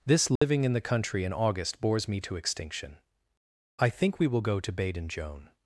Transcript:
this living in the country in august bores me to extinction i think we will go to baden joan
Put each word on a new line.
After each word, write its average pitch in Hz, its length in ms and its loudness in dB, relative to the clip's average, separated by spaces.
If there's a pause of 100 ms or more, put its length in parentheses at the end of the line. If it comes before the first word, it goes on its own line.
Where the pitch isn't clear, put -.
this 151 280 4
living 139 320 4
in 127 100 2
the 120 80 2
country 107 440 0
in 92 80 -2
august 95 460 -2
bores 110 280 0
me 101 140 -2
to - 140 -8
extinction 76 640 -8 (800)
i 123 120 4
think 190 280 0
we 175 80 4
will 120 160 2
go 104 180 0
to 95 120 -4
baden 90 380 -4
joan 76 420 -10 (140)